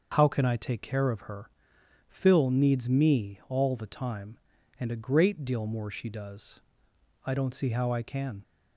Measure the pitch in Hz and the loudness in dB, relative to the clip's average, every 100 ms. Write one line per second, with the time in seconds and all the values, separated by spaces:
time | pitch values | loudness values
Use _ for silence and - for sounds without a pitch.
0 | _ - 151 - 127 120 - 120 - 135 | _ 4 4 4 0 0 -4 -6 -4 -2
1 | 135 110 - 101 - _ _ _ _ _ | 0 -2 -8 -14 -14 _ _ _ _ _
2 | _ - 190 180 131 127 143 135 117 127 | _ 2 6 6 6 4 4 4 2 4
3 | 156 135 101 101 _ 131 135 123 110 - | 4 2 0 -12 _ -2 0 -2 -8 -8
4 | 127 104 101 110 _ _ _ _ 120 113 | -6 -6 -10 -16 _ _ _ _ -6 -6
5 | 110 143 196 175 131 120 110 113 107 - | 0 4 4 0 -4 -4 -4 -6 -6 -8
6 | 113 104 101 101 - - _ _ _ _ | -10 -10 -12 -14 -18 -20 _ _ _ _
7 | _ _ - 131 135 - 131 117 123 120 | _ _ -6 -2 -2 -2 -2 0 -2 -2
8 | 117 139 139 101 - _ _ | -4 -6 -6 -8 -16 _ _